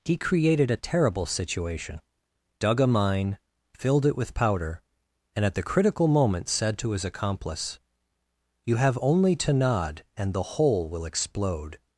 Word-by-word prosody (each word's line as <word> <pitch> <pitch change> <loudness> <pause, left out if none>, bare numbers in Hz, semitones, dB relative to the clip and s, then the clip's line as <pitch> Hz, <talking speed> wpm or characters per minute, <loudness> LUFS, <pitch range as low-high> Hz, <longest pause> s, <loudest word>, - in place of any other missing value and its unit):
He 170 +2 0
created 160 -6 +3
a 115 - +1
terrible 135 - 0
situation, 85 -1 -5 0.6
dug 110 +5 +2
a 135 - +5
mine, 100 -3 +1 0.4
filled 140 +3 +2
it 145 - +3
with 125 -3 -4
powder, 90 -8 -1 0.5
and 105 - +1
at 100 - -1
the - - -2
critical 185 -3 +2
moment 135 - +3
said 110 -1 0
to 115 - -3
his 100 -2 -3
accomplice, 90 -8 -5 0.9
"You 120 - +1
have 135 0 +3
only 180 +7 +4
to 150 - +1
nod, 105 - 0
and 100 -3 -3
the 95 -2 -2
whole 115 - +1
will 85 0 -7
explode!" 80 -1 -4
105 Hz, 155 wpm, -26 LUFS, 90-140 Hz, 0.9 s, a